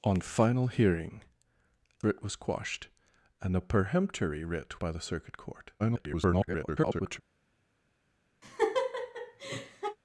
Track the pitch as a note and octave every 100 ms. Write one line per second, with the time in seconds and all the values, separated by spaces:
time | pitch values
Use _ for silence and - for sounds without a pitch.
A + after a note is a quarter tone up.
0 | G#2+ F#2+ - - A2+ B2+ B2+ - G#2 E2
1 | E2 A2 - _ _ _ _ _ _ _
2 | G#2+ - G2+ - - E2+ G#2+ - - _
3 | _ _ _ _ F#2+ F#2 - G#2+ F#2+ F3
4 | G3 - E2 D2+ E2 E2 - - F2 D#2+
5 | - E2 - - - - - _ G#2+ A#2
6 | - E2 F#2+ F2+ - E2 - D2+ - -
7 | - - _ _ _ _ _ _ _ _
8 | _ _ _ _ - - A4 B4+ C5 A#4+
9 | - A#4+ B4 - C5+ C#5 - - G#4 G#4